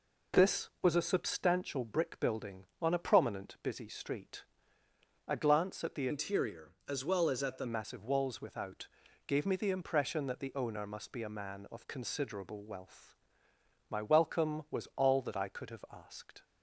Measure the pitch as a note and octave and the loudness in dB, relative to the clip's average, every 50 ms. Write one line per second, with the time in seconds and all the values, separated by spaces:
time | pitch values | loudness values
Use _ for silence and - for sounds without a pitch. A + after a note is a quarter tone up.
0 | _ _ _ _ _ _ - - F#3 G3 - - - - _ _ - F3 C#3+ - | _ _ _ _ _ _ 6 8 8 8 6 -4 -6 -10 _ _ 2 4 4 4
1 | - - - F3 - - - - - F3+ F3+ F#3 - - - C#3 A#2+ A2+ G#2 D3+ | 2 2 0 0 0 -2 -6 2 2 2 2 4 0 -2 -2 -4 -4 0 0 0
2 | E3+ - - _ - B2 A2 A2 G#2 G2+ F#2+ F#2+ F#2 _ _ _ E3 E3 F3 E3+ | 0 0 -2 _ 0 0 0 0 -4 -8 -10 -12 -16 _ _ _ 0 0 0 0
3 | - - - F#3+ D3 A#2+ G2+ G2 F#2+ - - _ - C3+ A2+ - A#2+ - - - | 4 6 6 8 8 6 0 -2 -6 -8 -16 _ -4 -4 -4 -4 -10 -10 -10 -12
4 | - - C3 G#2 F#2+ _ - - - _ _ _ _ _ _ _ _ _ _ _ | -6 -6 -6 -6 -6 _ -16 -16 -16 _ _ _ _ _ _ _ _ _ _ _
5 | _ _ _ _ _ - D3 A#2+ - D3 D3 D#3 F3+ F#3+ - - - - - - | _ _ _ _ _ -4 -4 2 4 6 6 6 4 0 -4 -6 -8 -6 -4 -2
6 | C3+ B2 D3 C#3 - - G3+ F3+ C#3 A2 F2+ D#2+ - - _ _ _ - C#3+ B2+ | -2 -2 -2 -2 -4 0 0 0 0 0 -4 -10 -16 -20 _ _ _ -6 -6 -4
7 | B2+ D3+ F#3 F3+ E3+ D3+ C3 B2 C#3 C3+ B2 - C3+ A#2+ A2+ A2 G#2 - - G#2 | 0 0 2 2 4 2 2 0 -2 -4 -4 -4 -4 -2 -2 -4 -4 -6 -10 -10
8 | F#2+ A#2 C#3 C#3 C#3 C3 A#2+ - - G#2 - B2+ G2+ F#2+ - _ - - _ _ | -2 0 0 0 0 -2 -4 -6 -10 -8 -6 -6 -6 -6 -8 _ -18 -18 _ _
9 | _ - - _ _ - C#3 C#3+ D3 F#3+ F#3+ F#3 A3 G3+ F#3 F#3 E3 - - D3+ | _ -20 -20 _ _ 0 0 2 2 2 0 0 0 -2 -2 -2 -4 0 2 2
10 | C#3+ - - D#3 C#3 C3+ B2+ - C#3+ C3 - C#3 B2+ A#2 G#2+ G#2+ G#2 G2+ G#2 G#2+ | 2 2 -2 -2 -2 -2 -4 -4 -6 -4 -2 -2 -2 -2 -2 -4 -4 -4 -6 -8
11 | - - - B2 A2+ G#2+ G#2+ G#2+ G2+ G2 G2 G2 G2+ - - A2+ - - - C3+ | -8 -8 -8 -6 -6 -6 -6 -6 -6 -6 -8 -10 -10 -12 -12 -12 -12 -10 -8 -8
12 | A#2+ - - - C#3+ A2+ A#2 G2+ F#2+ - G#2+ G#2 G#2 A2 G#2 F#2 F#2 - - - | -6 -6 -4 -4 -4 -4 -4 -8 -8 -8 -10 -10 -8 -8 -8 -10 -10 -14 -20 -20
13 | - - _ _ _ _ _ _ _ _ _ _ _ _ _ _ _ _ A#2 G#2+ | -20 -20 _ _ _ _ _ _ _ _ _ _ _ _ _ _ _ _ -2 -2
14 | G#2+ G#2 D3+ D#3+ E3 - - - D#3+ D#3 D3+ D3+ C#3+ _ - A#2+ G#2 - _ - | 4 6 6 6 6 4 0 0 0 0 0 -4 -6 _ -4 -4 -4 -6 _ 2
15 | C3+ C3+ C3+ C3+ B2+ A#2+ G2+ G2+ G2 G2 _ - B2+ - A#2 G#2 - - - F#2 | 4 4 4 4 0 -2 -2 -2 -2 -2 _ -10 -10 -8 -10 -12 -12 -14 -16 -18
16 | F2 - - - - - - - _ _ _ _ | -18 -16 -16 -18 -18 -18 -20 -20 _ _ _ _